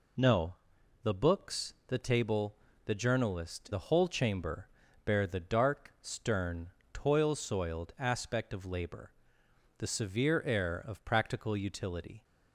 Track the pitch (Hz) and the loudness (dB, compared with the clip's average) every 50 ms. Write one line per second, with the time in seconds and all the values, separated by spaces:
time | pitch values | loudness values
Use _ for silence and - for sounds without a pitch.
0 | _ _ _ 123 131 127 113 90 82 85 - _ _ _ - _ _ _ _ _ | _ _ _ 4 6 6 6 6 4 -2 -6 _ _ _ -20 _ _ _ _ _
1 | - 110 101 92 117 156 196 - - - - - - - - _ _ - 127 123 | -2 -2 -2 4 4 4 4 2 -2 -8 -6 -6 -6 -8 -12 _ _ -6 -6 -4
2 | - - 123 120 117 107 110 107 104 104 - _ - _ _ _ _ - 110 98 | 0 2 2 2 2 2 0 0 0 -4 -6 _ -20 _ _ _ _ -6 -4 0
3 | 110 123 127 131 123 107 92 85 82 - - - - - 104 92 - - 156 170 | 2 2 2 2 2 0 -2 -4 -6 -8 -10 -14 -8 -6 -6 -6 0 2 4 4
4 | 185 175 - - 135 110 98 92 82 80 76 - - - - - - - - - | 4 2 0 0 0 0 0 -2 -4 -4 -6 -6 -10 -18 -20 -20 -20 -20 -20 -8
5 | _ - 104 104 101 90 - 92 85 - - 113 123 139 143 - - - _ _ | _ 0 2 2 2 0 -2 -6 -4 0 2 4 4 4 2 -2 -10 -20 _ _
6 | - - - - _ 123 110 95 90 87 85 85 85 90 - _ _ _ - - | -12 -12 -12 -4 _ 0 0 2 0 -2 -4 -6 -8 -10 -16 _ _ _ -14 -4
7 | - 143 147 156 151 151 151 - - - 107 95 87 85 82 82 85 - - - | 0 2 4 4 4 2 0 -4 -4 -2 -2 0 0 0 -2 -4 -6 -8 -8 -4
8 | 131 123 123 - - - - 113 - - 110 95 95 95 90 90 87 82 - - | -2 0 0 -2 -2 -4 -4 -4 -4 -4 -10 -8 -6 -4 -4 -4 -4 -4 -6 -14
9 | - - _ _ _ _ _ _ _ _ _ _ _ _ _ _ 110 - - - | -16 -18 _ _ _ _ _ _ _ _ _ _ _ _ _ _ -6 -4 -2 -4
10 | 117 95 92 113 131 147 165 156 - 151 117 101 92 85 85 92 - - 101 - | -4 -2 0 0 2 2 2 2 0 0 0 2 2 0 -2 -4 -6 -10 -12 -12
11 | _ - 117 110 107 - - - - 110 107 101 98 101 - - - 95 87 85 | _ 2 2 2 2 2 -4 -4 -2 -2 -2 -2 -2 -4 -6 -4 -6 -4 -4 -6
12 | 82 82 98 110 _ _ _ _ _ _ | -8 -10 -16 -18 _ _ _ _ _ _